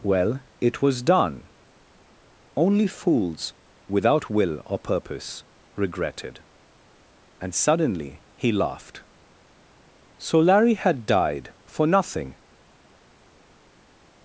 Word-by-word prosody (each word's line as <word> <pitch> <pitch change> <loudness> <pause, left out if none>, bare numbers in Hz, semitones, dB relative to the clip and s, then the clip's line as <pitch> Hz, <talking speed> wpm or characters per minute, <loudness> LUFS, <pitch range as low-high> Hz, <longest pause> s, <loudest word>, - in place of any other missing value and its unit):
Well, 100 +6 +1 0.2
it 120 0 0
was 135 -3 +2
done! 100 - +2 1.1
Only 200 +7 +4
fools 90 - -1 0.3
without 110 +8 +2
will 90 -8 0
or - - -5
purpose - - -6 0.3
regretted. 95 -4 -5 1.0
And 90 -1 -8
suddenly 100 - 0
he - - 0
laughed. - - -4 1.1
So 160 - +1
Larry 200 +8 +6
had 175 - 0
died 70 -9 0
for 155 - -1
nothing! 160 - 0
125 Hz, 90 wpm, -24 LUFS, -, 1.1 s, Larry